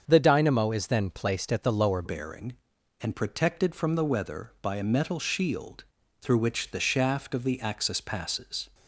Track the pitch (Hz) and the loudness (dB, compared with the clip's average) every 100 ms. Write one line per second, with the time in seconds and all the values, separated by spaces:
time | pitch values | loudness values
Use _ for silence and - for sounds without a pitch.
0 | - 156 151 147 151 123 110 110 - 117 | 6 6 8 6 4 4 2 -2 0 0
1 | 95 - 104 95 - 113 123 104 104 92 | 0 -2 -2 -2 -2 0 0 2 2 2
2 | 85 78 78 - 120 - _ _ _ _ | -4 -8 -8 -10 -12 -12 _ _ _ _
3 | 113 - 107 - 170 - 180 - 160 165 | -8 -4 -4 0 0 2 -2 0 -2 0
4 | 156 117 82 78 113 _ 101 101 101 127 | 0 0 -2 -8 -12 _ -6 -2 0 0
5 | 156 170 - - 180 98 - - - _ | 0 -4 -4 -2 -2 -4 -8 -16 -20 _
6 | _ _ - 120 117 - - 95 - 135 | _ _ 0 2 2 -2 -8 -4 -2 0
7 | 131 139 - 127 127 127 110 101 - - | 0 -2 -4 -4 -2 -2 -4 -4 -4 -4
8 | - 101 82 - - - - _ | -6 -6 -6 -8 -8 -12 -12 _